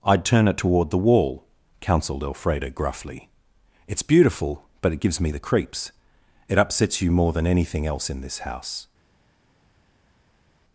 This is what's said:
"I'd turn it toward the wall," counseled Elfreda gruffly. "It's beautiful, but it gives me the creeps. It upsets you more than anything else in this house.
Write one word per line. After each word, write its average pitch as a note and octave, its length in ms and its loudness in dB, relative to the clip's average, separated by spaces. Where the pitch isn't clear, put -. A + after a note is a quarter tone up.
"I'd G2 220 2
turn A2+ 220 6
it F#2 100 2
toward F2 360 2
the F#2 120 0
wall," F#2+ 420 2
counseled D2+ 420 -2
Elfreda C#2 460 -4
gruffly. C2 580 -8
"It's - 160 -6
beautiful, B2 640 2
but F2 140 0
it D2+ 80 -6
gives F#2 180 -2
me E2 100 0
the D2 120 -6
creeps. - 520 -4
It F#2+ 80 2
upsets - 420 0
you F2+ 100 2
more E2+ 220 2
than D#2+ 140 -2
anything F2 400 0
else D2 240 -6
in C2+ 100 -8
this C2 200 -12
house. - 480 -14